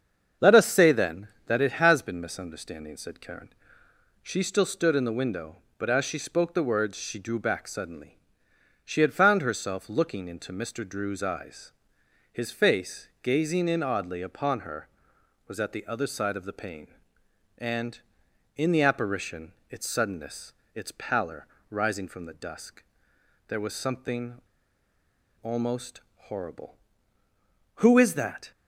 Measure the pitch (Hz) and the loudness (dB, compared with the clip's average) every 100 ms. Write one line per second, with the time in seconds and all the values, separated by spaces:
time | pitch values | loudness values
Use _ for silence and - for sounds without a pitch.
0 | _ _ _ _ 170 220 - - 165 117 | _ _ _ _ 10 10 8 6 8 8
1 | 87 85 104 _ - 117 135 - 165 156 | 2 -2 -14 _ -2 0 0 6 6 6
2 | - 90 85 - 87 80 - 80 78 73 | 0 -8 -8 -8 -10 -12 -12 -12 -12 -12
3 | - 80 - 85 - _ _ - _ _ | -12 -12 -14 -14 -16 _ _ -20 _ _
4 | _ _ - 185 - - 190 - 170 143 | _ _ -6 -4 0 2 0 2 2 4
5 | 120 113 131 90 80 - _ _ 110 127 | 0 0 -2 -2 -8 -16 _ _ 2 2
6 | 135 151 - 170 170 180 135 107 107 - | 0 -8 -2 0 2 0 2 2 0 -4
7 | - 107 110 117 113 90 - - 87 80 | -10 -10 -6 -2 -2 -4 -6 -8 -8 -10
8 | 76 _ _ _ _ _ _ _ - - | -16 _ _ _ _ _ _ _ -4 2
9 | 139 - 196 202 127 104 - 95 - 113 | 2 6 6 6 0 -2 -4 -6 -2 0
10 | 165 101 90 85 - 95 113 - 98 98 | 0 -4 -10 -12 -10 -8 -8 -8 -8 -6
11 | 101 98 98 82 85 - - _ _ _ | -6 -4 -4 -4 -10 -20 -20 _ _ _
12 | _ _ _ - 117 - 208 101 90 - | _ _ _ -8 -8 2 4 4 -2 -14
13 | - _ 127 139 156 180 175 170 139 110 | -20 _ 0 0 2 0 0 0 0 -2
14 | 90 90 92 - 143 123 87 76 - _ | -4 -6 -8 -4 -2 -2 -6 -12 -14 _
15 | _ _ _ _ - 101 107 107 - 117 | _ _ _ _ -14 -6 -6 -6 -8 -6
16 | 139 - 104 98 92 - 101 78 - _ | -6 -2 -2 -2 -8 -10 -12 -12 -16 _
17 | _ _ _ _ _ _ 120 117 117 - | _ _ _ _ _ _ -4 -4 -6 -10
18 | _ _ _ _ _ - 160 165 143 135 | _ _ _ _ _ -2 2 4 4 2
19 | 107 98 - 80 82 _ _ - - - | -2 -2 -6 -10 -14 _ _ -12 -6 -2
20 | 107 87 71 - - _ _ 113 98 - | -2 -4 -10 -14 -18 _ _ -14 -14 -14
21 | - 120 87 78 - _ _ 104 107 98 | -2 -2 -2 -10 -18 _ _ -2 -2 -2
22 | 92 92 82 80 87 78 - - _ _ | -8 -10 -14 -10 -12 -12 -16 -20 _ _
23 | _ _ _ _ _ 110 104 - 131 127 | _ _ _ _ _ -6 -4 -4 -6 -4
24 | 127 120 120 120 _ _ _ _ _ _ | -6 -6 -6 -12 _ _ _ _ _ _
25 | _ _ _ _ 113 120 117 123 - - | _ _ _ _ -6 -2 -2 -4 -8 -20
26 | _ _ - 101 87 - 76 _ _ _ | _ _ -10 -8 -8 -12 -18 _ _ _
27 | _ _ _ _ _ _ _ - 226 247 | _ _ _ _ _ _ _ 4 6 8
28 | 240 143 107 - - _ | 6 2 -6 -8 -18 _